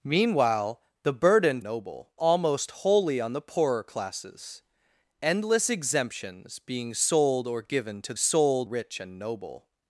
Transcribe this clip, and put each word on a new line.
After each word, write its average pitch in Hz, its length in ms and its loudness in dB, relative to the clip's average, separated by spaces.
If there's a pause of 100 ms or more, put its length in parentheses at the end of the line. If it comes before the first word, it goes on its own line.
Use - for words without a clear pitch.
Meanwhile 135 760 2 (220)
the 143 100 0
burden 165 500 4
noble 98 580 -10
almost 165 520 2
wholly 190 480 2
on 113 120 -4
the 147 100 -6
poorer 131 420 0
classes, - 800 -10 (600)
endless 214 480 2
exemptions 127 880 -4
being 120 340 -8
sold 135 540 2
or 117 140 -4
given 107 400 -4
to - 140 -10
sold 135 540 2
rich 113 380 -8
and 92 180 -14
noble. 98 480 -10 (220)